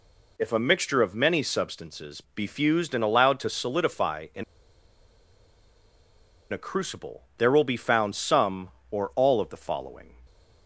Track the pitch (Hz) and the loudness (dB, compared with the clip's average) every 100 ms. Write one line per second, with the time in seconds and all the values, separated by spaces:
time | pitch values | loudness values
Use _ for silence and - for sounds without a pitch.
0 | _ - _ - 110 110 123 185 - 139 | _ -20 _ -6 -2 0 2 0 2 2
1 | 101 104 147 170 123 110 87 - 82 - | 2 2 0 2 -2 -4 -4 -8 -14 -14
2 | 76 76 _ - 101 - 151 165 160 120 | -14 -16 _ -8 -8 -2 0 0 -2 -2
3 | 110 117 131 135 147 - 123 147 160 - | 2 6 6 4 -4 -4 -4 -2 -2 0
4 | 87 78 82 98 92 _ _ _ _ _ | -2 -2 -12 -12 -12 _ _ _ _ _
5 | _ _ _ _ _ _ _ _ _ _ | _ _ _ _ _ _ _ _ _ _
6 | _ _ _ _ _ 101 - 190 180 - | _ _ _ _ _ -10 -4 -6 -6 -10
7 | 73 55 _ - 120 147 143 120 - 117 | -12 -16 _ 0 4 4 4 -2 2 2
8 | 104 - - 151 104 95 90 - - 104 | 2 -4 2 4 4 -2 -10 -18 -8 -4
9 | 98 - 135 117 87 - - 76 65 60 | -2 2 2 2 -2 -8 -6 -6 -6 -16
10 | 67 62 - - _ _ | -20 -20 -20 -20 _ _